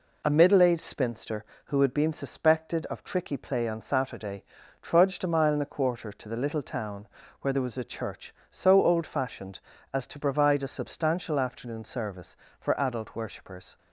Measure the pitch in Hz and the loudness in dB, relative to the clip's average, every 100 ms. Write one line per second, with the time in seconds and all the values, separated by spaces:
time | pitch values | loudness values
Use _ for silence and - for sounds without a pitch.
0 | _ _ 151 147 175 196 180 170 - - | _ _ 0 6 6 8 6 4 0 0
1 | 123 113 - 107 - - _ 143 135 147 | -2 -2 -6 -6 -8 -20 _ 2 2 2
2 | 156 151 131 - 160 160 - 165 160 123 | 0 -2 -6 0 2 2 0 -4 -4 -8
3 | - 180 - 139 - 127 117 110 - 135 | -4 -4 -2 -8 -4 -2 -2 -4 0 0
4 | 135 110 104 98 _ - - _ - 170 | 0 -6 -8 -8 _ -20 -20 _ 2 4
5 | 190 - 175 165 156 147 143 - 131 120 | 4 2 -2 2 2 2 -2 0 -2 -2
6 | 110 - 107 113 143 151 - 139 107 101 | -10 -10 -6 -2 -2 -2 -4 -6 -6 -8
7 | 107 - - _ 139 135 127 127 120 - | -14 -20 -20 _ -2 0 -2 -4 -6 -4
8 | 113 90 - _ _ - 190 196 156 170 | -6 -6 -14 _ _ 0 4 6 6 2
9 | 160 151 127 - 98 98 - - _ 135 | 0 -4 -4 -6 -10 -12 -20 -20 _ -4
10 | - 143 143 139 147 147 135 - 120 - | -4 -2 -2 2 2 2 0 -4 -6 -2
11 | 156 175 - 147 127 - 120 113 107 127 | 0 0 -2 -2 -2 -4 -8 -8 -6 -4
12 | 107 92 87 - - _ - - 131 117 | -6 -6 -12 -14 -20 _ -2 0 0 -2
13 | 107 117 110 - - 92 - - _ | -6 -6 -6 -8 -12 -10 -10 -12 _